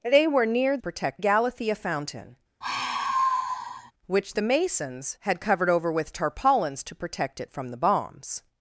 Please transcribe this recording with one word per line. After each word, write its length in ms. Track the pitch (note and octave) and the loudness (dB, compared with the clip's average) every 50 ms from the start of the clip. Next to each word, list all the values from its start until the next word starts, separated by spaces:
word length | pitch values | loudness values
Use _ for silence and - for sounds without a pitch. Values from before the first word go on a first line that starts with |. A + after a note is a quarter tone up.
| - | 4
(They 240 | A#3+ C4+ C#4+ D#4 | 6 6 6 6
were 200 | D#4+ C#4+ C4 A#3 | 6 4 4 4
near 300 | A3 A3+ B3 C4 C4+ C#4 B3+ | 4 2 2 2 2 0 0
protect 440 | - F3 - - F3 C#3 - | -4 -8 -6 -4 -4 -4 -4
Galathea 580 | - F3+ G3+ G3+ G#3+ A#3 B3 A#3+ - A#3 G#3+ G#3+ | 0 2 4 4 4 4 2 -2 -2 -2 -2 -2
Fountain, 600 | - - F#3 D#3+ D3 D3 C#3+ - A2+ G2 G2 A#2+ _ _ _ _ _ - - - - - - - C6 C6+ C6+ C6+ C6 C6 C6+ C6 B5+ C6 C6+ C6 - - - - - - - _ _ _ | -2 -2 -4 -4 -2 -4 -6 -10 -12 -14 -16 -20 _ _ _ _ _ -8 -6 -4 -4 -4 -4 -4 -4 -2 0 0 2 2 2 0 0 -2 -4 -8 -8 -10 -14 -14 -16 -18 -20 _ _ _
which 260 | - F3+ G3 G3 - | -2 -2 -2 -2 -2
the 80 | - G#3+ | -4 -2
masons 800 | G#3 A3+ C4 D#4 F4+ F4+ - - D3+ C3 B2+ B2+ C3+ - - _ | 0 2 2 2 2 0 -2 -4 -6 -6 -8 -10 -10 -12 -12 _
had 200 | - G#3 F3+ E3+ | -4 -4 -4 -2
covered 280 | - G#3+ G3 E3+ F3+ F3 | 0 0 2 2 4 2
over 240 | F3 E3+ D#3+ E3+ | 2 2 2 0
with 180 | D#3+ D#3+ D3+ - | 0 0 -2 -4
tarpaulins 720 | - - F3 D3+ - - - C4+ C#4 A#3 F3 C#3+ C3+ C#3+ - | -4 -2 -4 -2 -2 2 2 4 4 4 2 -2 -4 -8 -12
to 100 | - E3+ | -14 -12
protect 440 | _ - E3+ - - D3 C3+ _ - | _ -10 -10 -4 -4 -4 -4 _ -10
it 140 | B2 _ | -12 _
from 160 | - D3 C3 B2 | -8 -10 -8 -8
the 80 | B2 | -6
bombs.) 680 | A#2+ D#3+ F#3 G#3 D#3 G#2+ C2 - - - - - - _ _ _ _ | 0 2 2 2 2 -2 -4 -12 -16 -12 -12 -12 -12 _ _ _ _